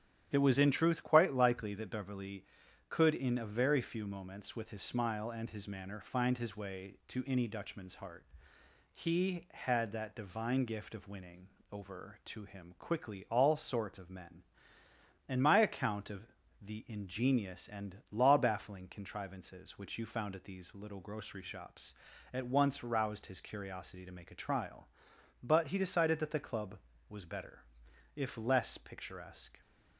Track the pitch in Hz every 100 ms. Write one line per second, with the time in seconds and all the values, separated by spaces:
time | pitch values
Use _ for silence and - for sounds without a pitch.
0 | _ _ _ 139 139 127 143 - 170 165
1 | - 156 180 135 123 120 107 98 104 110
2 | 95 101 98 98 - - - - _ -
3 | 160 147 131 120 110 107 131 143 - 113
4 | 104 98 92 101 - - 107 104 - 120
5 | 117 107 110 117 113 107 101 98 95 104
6 | - 127 123 120 117 104 101 95 95 -
7 | - 127 131 127 117 107 - - 92 -
8 | 95 85 - - - - - - _ -
9 | 170 170 185 180 - - - 120 113 110
10 | 110 - 98 117 117 131 123 110 - 104
11 | - 98 90 87 92 _ _ 104 98 92
12 | 98 98 - 110 98 95 87 - - 165
13 | - 98 - 117 139 151 - 120 104 -
14 | 90 92 87 85 _ _ - - - -
15 | - _ - 127 139 196 220 - 120 104
16 | - 101 110 _ _ _ 104 107 - 107
17 | 95 107 127 131 98 90 - 101 101 98
18 | - 107 131 143 120 104 - 98 92 -
19 | 95 107 98 95 - 92 - - 98 -
20 | 110 117 104 95 - 92 87 98 104 98
21 | 90 110 - 98 90 92 87 - - -
22 | - - - 127 123 135 139 135 120 113
23 | 110 104 - 95 - 104 98 92 - 92
24 | 90 90 85 87 - 135 92 - - _
25 | - - - _ 123 156 156 185 185 175
26 | 160 156 156 147 - 113 104 95 - -
27 | _ 107 85 101 - - - - - -
28 | - - 135 - 110 131 - - - 92
29 | - 92 87 - - - _ _ _